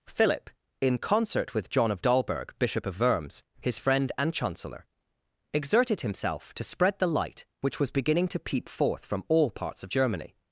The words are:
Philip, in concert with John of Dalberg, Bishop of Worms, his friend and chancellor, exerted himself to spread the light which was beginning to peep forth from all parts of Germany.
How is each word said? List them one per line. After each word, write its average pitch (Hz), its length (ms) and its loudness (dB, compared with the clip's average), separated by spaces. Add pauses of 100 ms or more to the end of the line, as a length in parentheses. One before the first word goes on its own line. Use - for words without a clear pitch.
Philip, - 420 0 (300)
in 127 180 2
concert 208 560 0
with 107 160 -4
John 117 220 2
of 98 100 -2
Dalberg, 123 580 0
Bishop 120 260 -2
of 90 140 -6
Worms, 101 440 0 (160)
his - 180 -2
friend 135 400 0
and 151 160 0
chancellor, 80 520 -6 (680)
exerted 214 480 2
himself 92 540 -2
to - 80 -4
spread - 360 2
the 180 80 2
light 123 380 -2 (160)
which - 180 -2
was 143 120 2
beginning 156 380 2
to 165 100 -4
peep - 280 -2
forth - 380 0
from 95 220 -4
all 156 240 4
parts - 320 -6
of 98 80 -8
Germany. 117 480 -2 (160)